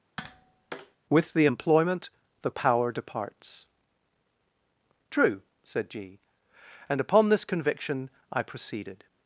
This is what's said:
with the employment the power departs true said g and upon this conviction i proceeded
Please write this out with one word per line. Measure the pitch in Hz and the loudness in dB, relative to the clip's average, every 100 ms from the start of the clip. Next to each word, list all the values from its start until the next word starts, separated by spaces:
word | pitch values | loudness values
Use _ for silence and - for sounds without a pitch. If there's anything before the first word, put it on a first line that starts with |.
| _ - - - _ _ _ - - _ _ | _ -16 -16 -20 _ _ _ -18 -18 _ _
with | 147 165 | 2 2
the | 165 | 2
employment | 147 123 - 160 170 185 - _ _ _ | 4 2 4 4 4 -4 -8 _ _ _
the | 127 | -8
power | - 139 120 120 | 0 2 2 0
departs | 117 - 117 101 _ - - - _ _ _ _ _ _ _ _ _ _ _ _ _ _ | -4 -8 -8 -8 _ -20 -20 -20 _ _ _ _ _ _ _ _ _ _ _ _ _ _
true | - 233 95 _ _ | 2 2 0 _ _
said | - 120 104 | -8 -6 -6
g | 110 95 98 _ _ _ _ - - - | -10 -14 -18 _ _ _ _ -20 -20 -6
and | 139 | -4
upon | 131 202 214 | 4 4 6
this | 208 | 2
conviction | - 175 143 147 - 135 131 _ _ | 0 -2 -2 -2 -6 -6 -8 _ _
i | 127 | -6
proceeded | 113 120 - 113 101 95 - _ | -6 -10 -10 -10 -10 -16 -20 _